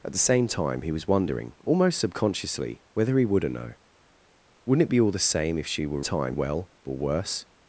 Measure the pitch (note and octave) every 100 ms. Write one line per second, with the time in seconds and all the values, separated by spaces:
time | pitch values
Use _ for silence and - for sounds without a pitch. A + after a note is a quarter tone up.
0 | - - - B2+ A#2+ - D2+ B1+ D#2 D#2+
1 | E2+ G2 F#2 B1 A#1 - - F3 F#3 -
2 | G#2 - G#2+ F2 - - B1 A#1 _ G#2+
3 | A2+ C3 A2+ G2 D#2 A#1+ A#1+ - _ _
4 | _ _ _ _ _ _ - C#3 D#3+ B2
5 | A2 F#2 - E2 D#2 E2 D2+ - D2+ C#2+
6 | C#2 D#2+ C2 C#2 C#2 D#2 G2 _ C2+ C2+
7 | C#2 D#2 - - - _